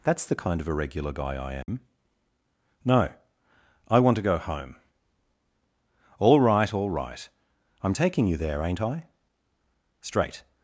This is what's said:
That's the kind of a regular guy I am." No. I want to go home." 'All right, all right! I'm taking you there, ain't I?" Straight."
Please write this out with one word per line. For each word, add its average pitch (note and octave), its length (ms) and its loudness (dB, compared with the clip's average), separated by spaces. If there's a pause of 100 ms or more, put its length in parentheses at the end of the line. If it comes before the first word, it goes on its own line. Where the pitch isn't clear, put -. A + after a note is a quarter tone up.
That's E3 220 0
the - 100 -2
kind E2+ 240 -2
of D2+ 80 -6
a D#2+ 60 -2
regular D2 380 -4
guy C#2 240 -6
I C2+ 180 -8
am." C2+ 260 -8 (1040)
No. B2 260 2 (800)
I A2+ 120 4
want B2 160 4
to G#2 80 -4
go F#2+ 160 2
home." C#2 380 -10 (1400)
'All C3+ 220 6
right, G#2+ 340 4
all G2+ 160 -2
right! C2 400 -8 (540)
I'm F#2+ 100 0
taking C#3+ 340 0
you E2+ 120 0
there, D2+ 240 -4
ain't F2+ 180 -4
I?" C3 280 -6 (920)
Straight." - 440 -6 (200)